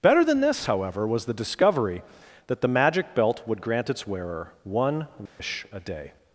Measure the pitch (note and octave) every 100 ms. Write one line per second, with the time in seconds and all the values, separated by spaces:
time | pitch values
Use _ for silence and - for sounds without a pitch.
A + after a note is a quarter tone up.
0 | F#3 D#4+ E4 C#4+ C#4+ C#4+ - G2 F#2+ F#2
1 | G#2+ A#2 - A2 A2 - F#3+ D#3 G#2 F2+
2 | - - - - _ B2+ B2 B2 C#3+ F3
3 | F#3 - A2 A#2+ A2 G#2+ A2+ A#2 A#2+ C3
4 | G#2 F#2+ F2 E2 E2+ _ G2 G#2+ C3+ D3+
5 | D3 - G2+ - F#2 - - G2 F2+ D#2+
6 | C#2+ _ _